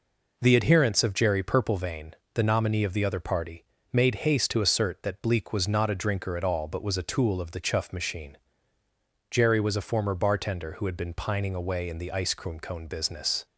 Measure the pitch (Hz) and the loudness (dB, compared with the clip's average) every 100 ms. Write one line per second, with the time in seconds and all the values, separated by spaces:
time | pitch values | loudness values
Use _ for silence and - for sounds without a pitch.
0 | _ _ _ _ 123 120 117 165 127 98 | _ _ _ _ 6 6 6 6 6 2
1 | 113 95 110 98 92 131 120 98 90 80 | 0 2 2 2 2 2 2 -2 -2 -6
2 | 80 - _ - 110 110 110 107 104 98 | -12 -18 _ 0 2 2 2 2 0 0
3 | 101 95 - 90 85 82 _ _ _ 123 | 0 -2 -2 -4 -4 -12 _ _ _ 2
4 | 127 110 156 143 - 117 101 - 101 85 | 2 2 0 0 2 0 2 2 0 -2
5 | 101 92 110 117 - 104 95 107 107 95 | -8 -4 0 0 0 -4 0 0 0 0
6 | 107 98 - 87 92 85 78 92 104 92 | -2 -2 -4 -2 0 -2 -4 -4 -2 -4
7 | - - 117 92 85 92 - 101 - 92 | -2 0 0 0 -4 -6 -2 -2 -2 -6
8 | - 85 73 69 _ _ _ _ _ _ | -6 -8 -12 -18 _ _ _ _ _ _
9 | _ _ _ 123 117 110 104 101 - 113 | _ _ _ 4 4 4 2 0 0 0
10 | 101 92 101 101 - 90 80 - 98 87 | 0 0 2 2 -2 -4 -8 -4 -4 -4
11 | 87 - - 101 101 90 90 90 87 82 | -6 -6 -4 -2 -2 -2 -2 -2 -4 -6
12 | 87 95 92 - 90 80 - 85 80 85 | -4 -2 -2 -4 -6 -8 -8 -8 -6 -4
13 | 78 78 - - - | -4 -4 -4 -6 -6